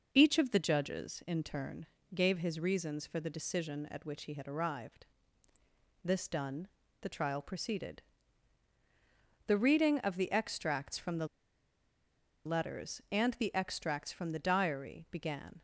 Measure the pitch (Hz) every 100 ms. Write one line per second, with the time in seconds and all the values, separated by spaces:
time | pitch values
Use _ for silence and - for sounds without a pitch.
0 | _ 262 294 - 262 196 151 147 143 80
1 | - - - 165 156 143 139 151 165 _
2 | _ 175 185 185 175 160 180 190 170 151
3 | - 165 156 156 - 180 156 143 147 -
4 | - 143 - 143 139 147 170 139 117 _
5 | - _ _ _ _ _ _ _ _ _
6 | 170 185 - 156 139 139 190 _ _ _
7 | 160 - 147 143 - 190 - 202 - 78
8 | _ _ _ _ _ _ _ _ _ _
9 | _ _ _ _ - 208 254 302 311 294
10 | 202 180 185 214 - - 160 139 143 -
11 | - 170 160 _ _ _ _ _ _ _
12 | _ _ _ _ 156 165 147 - - -
13 | _ 202 240 226 220 190 185 - 165 147
14 | - - 170 156 185 185 185 139 135 110
15 | 160 165 160 143 - -